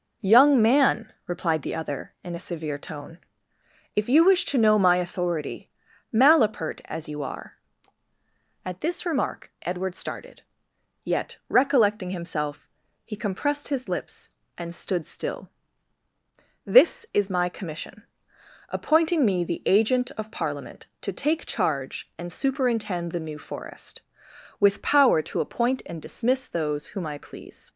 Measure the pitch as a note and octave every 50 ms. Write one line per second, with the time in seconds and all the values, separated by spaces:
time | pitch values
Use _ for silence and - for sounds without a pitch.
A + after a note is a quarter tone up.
0 | _ _ _ _ - F#3+ - A#3+ C#4+ D4 C#4+ B3 G#3 A3+ B3+ D4 C4+ F3 D3 -
1 | - - _ _ _ - F3 - - F3 D#3+ D#3 - D#3 - E3 D#3 - C#3+ -
2 | - - _ _ - F3+ E3+ E3+ - - F3 D#3 E3 D3+ C#3+ C#3+ - - D#3+ D3
3 | C#3 C#3+ D#3 - _ _ _ _ _ _ _ _ _ _ _ _ _ _ _ G#3+
4 | G#3 - B3+ D#4+ E4 F#4+ F#4 F4+ - - - B3 A3 G#3+ G#3+ G#3 F#3+ F3+ F3+ F3+
5 | F3 E3+ - F#3 F3 F3 F3 D#3 D3 C#3 A#2+ - - _ _ _ _ _ _ _
6 | _ _ - A3 B3+ C#4+ E4 D#4+ A#3+ G#3 G#3+ - E3 D3+ - - - - C#3 E3
7 | D#3 - D3+ D3 C#3 C3 - - - - _ _ _ _ _ _ _ _ _ _
8 | _ _ _ _ _ _ _ _ _ _ _ _ _ F#3 F3+ _ - E4+ E4+ -
9 | - F4 D#4 B3 E3+ C3 - - - _ _ _ - - F3+ F3 F#3+ F#3 F3+ -
10 | - D#3 A#2+ G#2+ - - - - _ _ _ _ _ _ _ _ _ _ _ _
11 | _ F3 E3+ C#3+ - - - _ _ _ - A#3 C#4 C#4 - C4 G#3+ G3+ G#3+ G#3+
12 | F#3 F3+ F#3+ F3 E3+ - - D#3 D3+ D3 C#3+ _ _ _ _ _ _ _ _ _
13 | _ _ G#3+ G#3 - G3+ F#3 - - C#4+ C#4+ - - - C#4+ B3+ - - F3+ C#3+
14 | - - - - - - _ _ _ _ _ - F3 E3+ E3+ - - - F#3+ F3
15 | D#3+ - - - E3 C#3+ F#2 - - - _ _ _ _ _ _ _ _ _ _
16 | _ _ _ _ _ _ _ _ _ _ _ _ _ G3+ F#3+ A#3+ E4+ - - -
17 | - _ - - G3 - - F3+ F3 F3+ - - F#3+ E3 D3+ - - - - -
18 | _ _ _ _ _ _ _ _ _ - - - - _ - F#3 - - D4+ D#4+
19 | E4+ D#4+ E4+ D#4+ C4+ G3+ F#3+ F3+ F3 E3 E3+ - _ - F#3 G#3+ A3+ - B3+ B3
20 | B3 - - - G#3+ G#3+ - - E3+ D3 D3 C#3+ C3 - - - - _ _ _
21 | - - F#3 - - D4 E4 D#4+ - - - - F#3+ E3 C#3+ C#3 C3+ - - -
22 | - _ _ - F3 F3 - - - C4+ C4+ - C4 B3 A#3 A3+ A3 - F#3+ F3
23 | E3+ E3+ E3+ E3+ D#3+ D#3+ D3+ D3+ - - D#3 C3 - - - - - - - -
24 | _ _ _ _ - - - - - - - _ G3+ G3 F#3+ - - - - C#4+
25 | C#4 B3 F3+ D#3 D#3 - - F3+ D3+ - - - A#3 B3 C4 B3+ - - E3+ D#3+
26 | - C4 - - - A#3 C4 B3+ C4 - - E3+ D#3 D3+ D3 D3 - - - G3+
27 | F3 D#3 D3 D3 - - - G2+ E2 - - - - - _